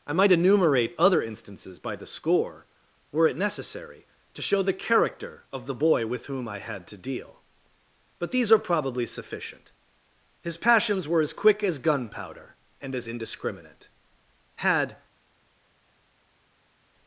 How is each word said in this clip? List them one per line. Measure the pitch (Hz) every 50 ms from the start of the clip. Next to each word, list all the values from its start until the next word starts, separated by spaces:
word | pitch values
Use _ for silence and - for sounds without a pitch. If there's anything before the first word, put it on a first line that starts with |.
| _
I | - 147
might | 175 202 202
enumerate | 185 165 175 190 202 202 185 156 139 127 117 113 -
other | - 165 196 190 156
instances | 120 113 110 - - 110 101 - - 95 90 90
by | - 117 104
the | 92 98
score, | - - - - 156 180 170 117 90 78 80 - _ _ _ _ _ _ _ _ _
were | - 156 165
it | 151 127
necessary, | 147 190 202 - - 123 - - 98 82 73 73 73 _ _ _ _ _ _ _
to | -
show | - - 196 196
the | 185 190 185
character | 190 - - 233 220 170 127 - - 110 85 78 - _ _ -
of | 131 117
the | 143 131
boy | 113 147 165 151 127 117
with | 110 123 123 -
whom | - 139 135 123
I | 113 104 98
had | - - 110 98 90
to | - 107
deal. | 92 90 131 135 107 87 - - _ _ _ _ _ _ _ _ _ _ _ _ _ _ _ _
But | _ 175 170
these | - 254 240 190
are | 220 208
probably | - - 175 160 139 135 120 123 120
sufficient. | - - 120 110 - 113 90 - - - - _ - _ _ _ _ _ _ _ _ _ _ _ _ _ _
His | _ 170 165
passions | - - 233 240 214 - - 202 190 151
were | 147 170 165
as | 156 147 -
quick | - - 214 202 214 208
as | 196 160
gunpowder, | 135 123 160 147 135 123 107 - 107 95 82 73 80 78 - - _ _ _ _ _
and | 139 135 131
as | 127 117
indiscriminate. | 117 117 117 113 107 - - - 117 101 90 82 78 73 _ - - _ _ _ _ _ _ _ _ _ _ _ _ _
Had | - - 190 170 156 143 123 117 - _ _ _ _ _ _ _ _ _ _ _ _ _ _ _ _ _ _ _ _ _ _ _ _ _ _ _ _ _ _ _ _ _ _ _ _ _ _ _ _ _